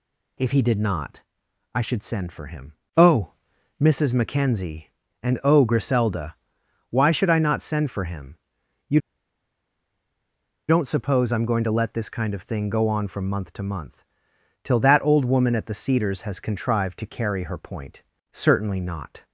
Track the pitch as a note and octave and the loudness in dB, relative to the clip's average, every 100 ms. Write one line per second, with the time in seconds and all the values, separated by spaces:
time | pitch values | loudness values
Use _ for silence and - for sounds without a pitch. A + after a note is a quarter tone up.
0 | _ _ _ - C3 C#3 A#2+ G#2 G#2+ F2 | _ _ _ -4 0 2 2 0 0 -2
1 | C#2+ - _ _ _ _ _ A#2 A#2 A2+ | -4 -14 _ _ _ _ _ -4 -2 -4
2 | - G#2+ F2 - C#2+ D2+ C#2 _ _ - | -4 -6 -6 -10 -12 -12 -14 _ _ 4
3 | F3 C3+ - _ _ _ _ _ D3+ D3+ | 6 4 -2 _ _ _ _ _ 2 4
4 | C#3+ B2 A2+ D3 C#3 A2 F2+ D#2 - _ | 2 0 0 0 0 0 -4 -8 -14 _
5 | _ _ A#2+ B2+ C#3 D3+ A#2+ A2+ - B2+ | _ _ -4 0 4 4 6 2 2 2
6 | A2+ F2+ D2+ - _ _ _ _ _ B2 | 0 -2 -10 -14 _ _ _ _ _ 2
7 | D3 D#3+ F3 D#3+ D#3 B2 - D3+ D3+ - | 2 2 2 2 2 0 -2 -2 -2 -2
8 | E2+ E2 C2+ D#2 _ _ _ _ _ C#3+ | -6 -6 -12 -20 _ _ _ _ _ 0
9 | - _ _ _ _ _ _ _ _ _ | 0 _ _ _ _ _ _ _ _ _
10 | _ _ _ _ _ _ - E3 C#3+ C#3+ | _ _ _ _ _ _ 0 2 2 -2
11 | - C3 A#2+ A2+ A2+ A#2 A2+ A2 A2+ A#2 | 2 2 2 0 0 0 0 0 -2 -4
12 | G#2+ - G#2+ G2 - G#2+ G#2 A2 A2 G#2+ | -6 -4 -4 -4 -4 -4 -2 0 0 0
13 | G#2 G#2 F#2+ G2 F#2 - G2 G2 C#2+ _ | -2 -4 -4 -4 -6 -8 -6 -6 -8 _
14 | _ _ _ _ _ _ - A#2+ C3 D3 | _ _ _ _ _ _ -2 2 4 4
15 | D3+ D3+ B2 B2+ B2 A#2 - G#2+ - B2+ | 4 2 2 2 2 0 -2 -4 0 0
16 | G#2 F#2+ G#2+ F#2 - G2+ - G#2+ F#2+ - | 0 -4 -6 -6 -4 -4 0 0 -2 -6
17 | G#2 - A2 G2 D#2+ E2+ - E2+ C2+ - | -12 -4 -4 -2 -6 -10 -10 -12 -12 -18
18 | _ _ _ - - G2+ G#2 G2 F2+ D#2+ | _ _ _ 0 2 2 0 -4 -4 -6
19 | A1+ - _ | -10 -18 _